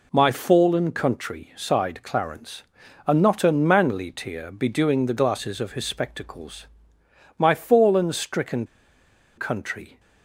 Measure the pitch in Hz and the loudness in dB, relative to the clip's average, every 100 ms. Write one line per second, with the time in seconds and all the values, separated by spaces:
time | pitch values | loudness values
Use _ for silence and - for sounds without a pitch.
0 | _ 139 139 131 - 175 175 170 170 - | _ 4 4 2 4 6 6 2 -2 0
1 | 143 113 - 82 82 - - 127 92 82 | -2 -2 -6 -12 -14 -14 -2 0 0 -8
2 | - 120 85 78 - - _ _ - - | -6 -4 -4 -10 -16 -20 _ _ -20 -8
3 | - 151 208 202 175 151 156 190 165 95 | 0 4 4 4 2 2 4 4 2 -2
4 | 90 - - 82 82 101 127 131 156 135 | -8 -10 -10 -10 -12 -4 -2 0 0 0
5 | 127 120 135 104 - 98 107 135 - - | 0 0 0 0 -6 -8 -8 -8 -10 -8
6 | 120 - - 87 78 - - _ _ _ | -10 -10 -14 -16 -16 -18 -20 _ _ _
7 | _ _ _ _ 160 156 - 233 220 190 | _ _ _ _ 0 0 4 4 6 4
8 | 175 - - 175 139 123 113 _ _ _ | 0 -4 -6 -6 -4 -6 -6 _ _ _
9 | _ _ _ _ - 110 - 107 - _ | _ _ _ _ -8 -8 -8 -12 -14 _
10 | _ _ | _ _